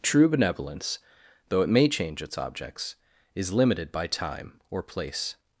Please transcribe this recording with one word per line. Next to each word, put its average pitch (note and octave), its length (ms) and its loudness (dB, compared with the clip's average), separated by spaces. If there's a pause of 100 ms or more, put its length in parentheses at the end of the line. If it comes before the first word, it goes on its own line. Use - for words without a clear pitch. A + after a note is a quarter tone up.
True D3 260 6
benevolence, F2+ 720 0 (500)
though F#2 120 2
it E2 80 2
may B2 180 6
change D#2+ 340 -4
its - 160 -10
objects, - 580 -10 (400)
is F#2+ 180 -4
limited G2+ 380 2
by E2 160 -4
time - 520 -8 (100)
or F#2+ 120 -6
place. - 540 -8 (240)